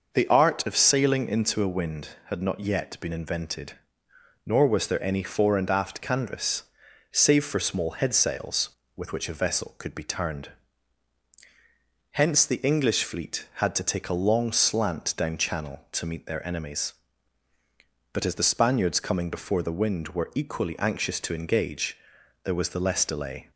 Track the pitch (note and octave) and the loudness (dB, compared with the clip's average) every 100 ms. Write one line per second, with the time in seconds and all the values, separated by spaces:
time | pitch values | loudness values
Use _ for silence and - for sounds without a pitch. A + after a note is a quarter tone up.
0 | _ - - B2 D#3+ - - - - C#3 | _ 0 6 6 6 2 -4 2 4 6
1 | C#3 C3 - A2 G#2+ - G2 F2+ E2 D#2 | 4 2 2 0 0 2 0 0 -2 -4
2 | C#2+ - - F#2 F#2 - G2+ F#2 - - | -10 -16 -6 -2 -2 -2 0 -2 -2 -8
3 | E2+ E2 D#2+ E2+ D#2+ - C#2+ - _ _ | -4 -4 -4 -4 -4 -8 -10 -16 _ _
4 | _ - _ _ - A#2 C#3+ G#2 - F2+ | _ -20 _ _ 0 4 6 4 2 -2
5 | F#2+ F#2+ F#2 - G#2 G2+ F#2+ G2 F#2+ - | 0 0 -2 2 4 4 2 0 0 -8
6 | - C3 A#2+ - - - - _ - - | -4 -2 -2 -4 -4 -4 -10 _ -20 -20
7 | _ - - D3 C#3+ G2 - F#2 E2 - | _ 2 6 4 4 -2 -2 -2 -4 0
8 | C3+ A#2 - C#2 - - - _ _ - | 0 2 0 -2 -4 -4 -4 _ _ -10
9 | F2 D#2 - D#2 F2+ - - - D#2+ D2 | -6 -6 -6 -2 -2 -2 -6 -8 -8 -8
10 | D2 - E2+ C#2+ C#2 - _ _ _ _ | -8 -4 -2 -4 -10 -18 _ _ _ _
11 | _ _ _ _ - _ _ _ _ _ | _ _ _ _ -20 _ _ _ _ _
12 | _ - D#3 C#3+ - B2 C3+ D#3 C3 - | _ 2 4 4 2 2 2 4 2 2
13 | - F2 - - - - G2+ - F2+ F#2+ | -2 -6 -6 -10 -10 -2 0 0 -2 -4
14 | - F2+ G2 A2+ A#2+ - - A2 G#2 D#2 | -2 2 4 4 2 0 2 2 0 -2
15 | - - E2 D#2+ - E2+ D2+ C#2 _ - | -6 -2 -2 -2 -2 -4 -6 -12 _ -6
16 | E2+ E2 - D#2+ F2 F2 D2 D2 - - | -6 -6 -6 -6 -4 -4 -4 -6 -6 -8
17 | _ _ _ _ _ _ _ _ _ _ | _ _ _ _ _ _ _ _ _ _
18 | _ - F#2 - - - A#2 C3 F2+ - | _ -4 -4 0 -2 4 4 4 2 0
19 | - F#2 F2 D#2+ - F#2 E2 E2+ G#2+ F2+ | 0 0 0 -6 -2 0 0 -2 -2 -2
20 | D#2 F2 E2 - - - F2+ D#2+ G#2 - | -4 -4 -2 -4 -6 -4 -4 0 -2 -2
21 | - - - D#2+ E2 A2+ D#2 D2 - - | -4 -6 -4 -6 0 0 0 -4 -8 -8
22 | - - _ _ - F2 E2+ F2+ F#2 F2+ | -20 -20 _ _ -4 -2 -2 0 0 0
23 | - D2 C#2+ C2 - | -2 -2 -6 -8 -14